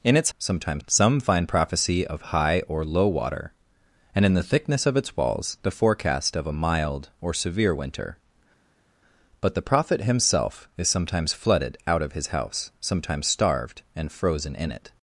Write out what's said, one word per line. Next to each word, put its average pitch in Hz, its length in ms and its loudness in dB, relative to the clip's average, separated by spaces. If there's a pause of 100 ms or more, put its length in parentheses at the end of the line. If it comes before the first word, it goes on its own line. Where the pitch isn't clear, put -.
In 123 140 6
its 160 200 2
sometimes, 80 480 -4
some 123 340 4
find 87 280 2
prophecy 87 580 0
of - 140 -8
high 80 480 2
or 78 160 -2
low 87 220 2
water, 69 460 -2 (600)
and 98 120 4
in 95 80 6
the 87 100 4
thickness 147 420 0
of 135 120 4
its - 180 -2
walls - 480 -2
the 95 80 0
forecast 87 640 0
of 78 100 -4
a 76 80 -4
mild 78 560 0 (120)
or 87 120 -4
severe 92 400 0
winter, 67 440 -8 (1200)
but 95 140 0
the - 80 -2
prophet - 400 0
himself 104 760 0
is 87 140 -4
sometimes 85 420 -2
flooded 71 460 0 (100)
out 82 140 2
of 71 100 -6
his 76 160 -6
house, - 520 -6
sometimes 78 460 -4
starved 69 560 0 (140)
and 160 160 -6
frozen 76 420 -2
in 78 160 -4
it. - 220 -14 (260)